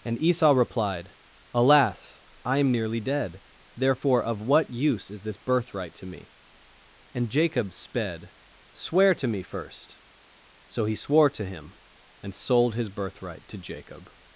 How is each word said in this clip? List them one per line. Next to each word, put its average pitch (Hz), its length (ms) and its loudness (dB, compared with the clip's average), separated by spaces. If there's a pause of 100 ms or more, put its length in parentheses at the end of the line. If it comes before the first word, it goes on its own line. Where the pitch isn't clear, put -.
And 117 160 -2
Esau 160 320 4
replied, 104 600 0 (420)
Alas! 123 680 2 (200)
I 131 140 0
am 139 140 4
nearly 113 280 0
dead, 107 420 -4 (360)
therefore 127 460 2
of 107 180 -2
what 139 300 2
use 123 400 -2
is 101 120 -12
this 107 140 -6
birthright 101 580 -2
to - 100 -12
me? - 260 -12 (840)
And 120 160 -2
Jacob 127 440 0
sped, 95 580 -6 (420)
Swear 190 420 2
to - 120 -2
me 104 160 -2
first; - 600 -10 (680)
so 113 180 -2
he 110 100 0
swore 147 360 4
to 104 140 -6
him, 90 300 -10 (460)
and 101 140 -8
sold 120 400 2
his 113 140 -2
birthright 95 580 -8
to - 100 -12
Jacob. 82 540 -12 (240)